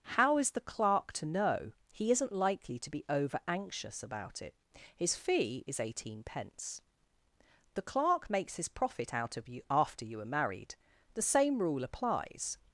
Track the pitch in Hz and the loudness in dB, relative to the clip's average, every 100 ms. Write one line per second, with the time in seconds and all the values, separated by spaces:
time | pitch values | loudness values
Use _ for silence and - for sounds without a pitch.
0 | - - 262 294 269 - - - 208 202 | 0 4 6 6 2 -2 -6 2 4 4
1 | - - 156 180 202 113 107 - _ - | 2 -6 -2 2 2 2 -4 -14 _ -4
2 | 214 247 269 196 190 202 - 123 - 147 | 2 4 2 2 0 0 -6 -8 -6 -8
3 | - 143 139 143 - 180 196 - 104 - | 0 0 2 -2 -2 -4 -4 -8 -8 -10
4 | 104 107 90 - - _ _ - - _ | -8 -6 -6 -10 -12 _ _ -20 -20 _
5 | 175 - - 359 117 127 - 131 113 - | -2 0 2 2 2 -2 -6 -4 -4 -4
6 | 113 107 - 139 101 - - - _ _ | -10 -10 -8 -8 -8 -10 -12 -12 _ _
7 | _ _ _ _ _ _ _ - - 269 | _ _ _ _ _ _ _ -8 -2 2
8 | 320 349 - 202 180 - 170 - - - | 4 2 2 -2 -2 -6 -8 -2 -4 -2
9 | 120 120 117 - 113 123 - 143 147 - | -4 -2 -2 -6 -10 -14 2 4 4 0
10 | 110 110 107 147 127 95 - - _ _ | -8 -8 -2 0 0 -2 -10 -18 _ _
11 | _ - - 277 285 262 175 139 127 - | _ -2 2 4 4 4 2 2 -2 -2
12 | 240 160 - - - - _ | 0 0 -2 -8 -8 -8 _